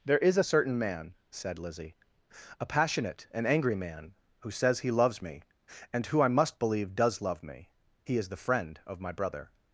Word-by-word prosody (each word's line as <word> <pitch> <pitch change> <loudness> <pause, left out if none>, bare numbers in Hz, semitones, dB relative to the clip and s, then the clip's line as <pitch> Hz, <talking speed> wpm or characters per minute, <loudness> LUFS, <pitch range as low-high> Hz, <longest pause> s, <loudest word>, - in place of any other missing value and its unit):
'There 145 +1 +5
is 185 +4 +5
a 195 - +6
certain 145 -8 +2
man,' 90 -6 -4 0.2
said 90 -3 -7
Lizzie, 85 -1 -11 0.6
'a - - -4
passionate - - 0
and 115 0 -3
angry 130 -6 +3
man, 85 -2 -10 0.3
who 110 - -9
says 125 +2 +2
he 125 - -1
loves 120 -4 +3
me, 80 -6 -11 0.5
and 120 -1 -1
who 155 - +2
I 140 - +7
must 145 +5 +2
believe 105 -4 -1
does 115 -4 +3
love - - -3
me. - - -15 0.3
He 125 - -1
is 110 -4 -2
the 95 - -9
friend 95 -9 -1
of 95 -2 -10
my 90 -1 -7
brother. - - -6
110 Hz, 195 wpm, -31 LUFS, 90-125 Hz, 0.6 s, I